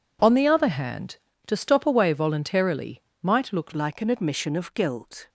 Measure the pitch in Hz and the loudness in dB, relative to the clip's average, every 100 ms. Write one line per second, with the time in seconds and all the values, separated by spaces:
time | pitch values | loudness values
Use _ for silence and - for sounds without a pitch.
0 | _ _ 214 247 285 320 277 139 127 110 | _ _ 4 6 4 4 2 0 -6 -8
1 | 185 - _ _ - 202 - 277 302 240 | -10 -14 _ _ -6 -6 2 2 4 2
2 | 180 147 156 151 147 190 185 135 117 - | 2 2 0 -2 -2 0 0 -2 -8 -14
3 | _ _ 175 240 262 175 - 151 151 - | _ _ 0 0 0 -6 -4 -4 -4 -4
4 | 220 240 156 - 156 156 175 - 170 120 | -4 -2 -2 -4 -4 -6 -6 -4 -2 -4
5 | - - - | -12 -20 -20